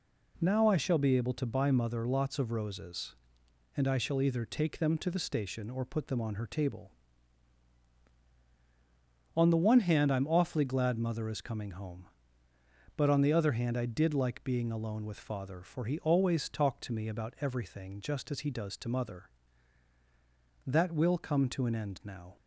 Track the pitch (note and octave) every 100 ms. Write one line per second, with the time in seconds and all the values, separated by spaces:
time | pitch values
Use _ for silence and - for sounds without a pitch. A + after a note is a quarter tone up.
0 | _ _ _ - E3+ G#3+ A3 F3+ - E3
1 | C#3 B2+ A#2+ B2 A#2+ B2 C#3 C3 A#2 A#2
2 | A#2 C3+ C3+ - A#2 A2+ G#2+ F#2+ F2 F2
3 | - - _ _ _ _ _ - C3+ C3
4 | - C3+ C#3 B2 A2+ - D#3 - D#3 D#3+
5 | F3+ E3+ - A#2 G2+ - G#2+ B2+ B2 D#3
6 | - B2 A2 G2+ A#2 - C#3+ G2 F#2 _
7 | _ _ _ _ _ _ _ _ _ _
8 | _ _ _ _ _ _ _ _ _ _
9 | _ _ _ - E3+ E3 F#3 B3+ F3 D#3
10 | C#3+ C3 D3 E3 E3+ D#3 C#3 C3 B2+ A#2
11 | A#2 A2+ A2 G#2+ - A2+ G#2 F2 F#2+ F2+
12 | F2 _ _ _ _ _ _ _ - -
13 | D3 C#3+ C#3 D#3+ D#3 A#2 A#2+ A#2+ A#2+ A#2
14 | D#3 D3 B2+ - - B2 A#2 A2+ A2 G#2+
15 | G#2 G2+ - G2+ G2 F#2 F#2+ - A2+ D3
16 | D#3 F3 F#3+ E3 - - C#3+ - - A2
17 | A2 A2 A2 - C#3+ B2 G#2+ G2 F#2+ G2
18 | A#2+ C#3+ - C#3+ D3 A#2+ G2+ - A#2 B2+
19 | A2+ F2+ - _ _ _ _ _ _ _
20 | _ _ _ _ _ _ - C#3+ F3 D#3+
21 | E3+ F3+ - C#3+ C3 - B2 A2+ G#2 F#2+
22 | G2+ F#2+ F2 -